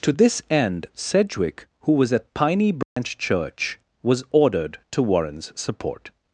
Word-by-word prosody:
To 150 - +3
this 235 +9 +5
end 110 - +1
Sedgwick 200 +2 0
who 155 - +2
was 130 -4 +4
at 115 0 -1
Piney 190 +8 +3
Branch 125 -5 -6
Church, - - -2 0.2
was 125 +2 +2
ordered 140 - +3
to - - +1
Warren's 80 -1 -1
support. - - -6
135 Hz, 140 wpm, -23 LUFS, 115-160 Hz, 0.2 s, this